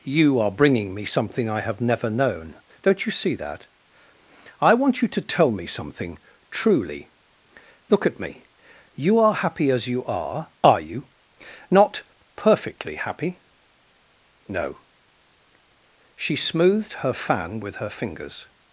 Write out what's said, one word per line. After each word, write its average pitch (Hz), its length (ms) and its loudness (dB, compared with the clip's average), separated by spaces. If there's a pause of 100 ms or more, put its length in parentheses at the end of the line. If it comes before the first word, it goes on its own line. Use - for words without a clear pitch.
You 139 360 4
are 104 120 2
bringing 110 420 2
me 104 120 -8
something 113 440 -2
I 107 120 -2
have 101 180 -6
never 120 300 0
known. 104 460 -2 (260)
Don't 190 240 2
you 226 60 -4
see - 240 -2
that? 73 320 -10 (920)
I 170 140 6
want 254 280 2
you 233 60 2
to - 140 -4
tell 156 300 2
me 90 160 -6
something 82 500 -8 (320)
truly. 87 640 -2 (760)
Look 202 160 2
at - 140 0
me. - 260 -10 (500)
You 190 240 2
are 214 140 4
happy 165 360 0
as 127 180 0
you 123 180 -4
are, 95 440 -6 (140)
are 117 160 8
you? 82 280 -10 (600)
Not 196 340 4 (320)
perfectly - 600 0
happy?" - 460 -6 (1040)
"No." 80 320 -6 (1400)
She - 200 -4
smoothed 185 580 2
her 131 200 -2
fan 107 460 -4
with 101 180 -10
her 107 120 -8
fingers. 76 580 -10 (260)